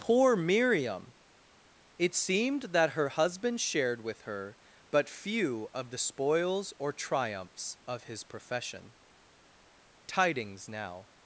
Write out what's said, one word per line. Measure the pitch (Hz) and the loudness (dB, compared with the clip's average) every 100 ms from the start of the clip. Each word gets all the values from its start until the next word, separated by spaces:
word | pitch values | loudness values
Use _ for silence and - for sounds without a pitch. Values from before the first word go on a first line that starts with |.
Poor | - 240 262 | 4 6 6
Miriam! | 220 165 208 254 190 123 92 - - _ _ _ - - - _ - | 6 4 4 4 2 0 -4 -10 -20 _ _ _ -20 -20 -20 _ -2
It | 175 | 0
seemed | - - 190 247 285 214 | 0 0 2 2 0 0
that | 170 160 143 | 4 4 2
her | 139 | 0
husband | 160 165 180 240 240 | 2 0 2 -2 -2
shared | - 160 127 117 | 0 2 0 0
with | 110 107 | -6 -8
her | - 101 98 110 - - - | -8 -8 -8 -12 -20 -20 0
but | 147 143 | 2 2
few | - 202 226 160 113 107 | -8 -4 0 0 -2 -6
of | 131 123 | -8 -8
the | 123 | -4
spoils | - - 135 160 180 190 196 - | -4 -2 2 2 2 -2 -4 -6
or | 143 | -6
triumphs | - - 143 117 98 90 - - - | -6 -2 -2 0 -4 -10 -10 -10 -10
of | - 123 | -8 -10
his | - 110 | -8 -12
profession. | - 113 - 123 - 95 107 - - - - _ - - - _ _ _ - | -12 -14 -6 -6 -6 -12 -18 -20 -20 -20 -20 _ -20 -20 -20 _ _ _ -4
Tidings | - 180 135 104 98 - | 2 2 2 -6 -12 -12
now | 107 98 90 - _ | -10 -10 -12 -16 _